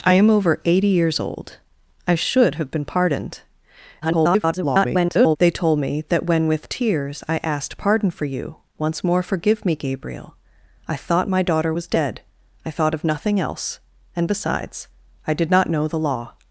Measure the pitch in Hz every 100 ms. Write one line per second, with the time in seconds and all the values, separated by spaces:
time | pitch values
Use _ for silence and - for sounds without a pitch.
0 | 180 185 214 214 185 - 170 180 202 180
1 | 165 156 95 - - - _ _ _ _
2 | - 170 - 262 202 147 139 156 143 180
3 | 180 120 - - _ _ _ - - -
4 | 160 165 160 180 165 175 156 135 127 170
5 | 175 - 165 151 175 - 170 151 139 147
6 | - 165 170 165 160 156 - - 233 156
7 | 139 143 - 160 160 147 - - 202 214
8 | 196 - 147 131 - - _ _ 156 160
9 | 175 180 180 180 208 220 190 156 135 131
10 | 127 127 - _ _ _ _ _ - 151
11 | - 170 196 185 180 160 160 165 - 165
12 | 139 - _ _ _ _ - - 156 151
13 | 160 151 214 208 151 - - - _ _
14 | _ - 170 202 - 127 - - - _
15 | _ _ - 151 165 185 - 160 151 160
16 | 156 120 120 _ _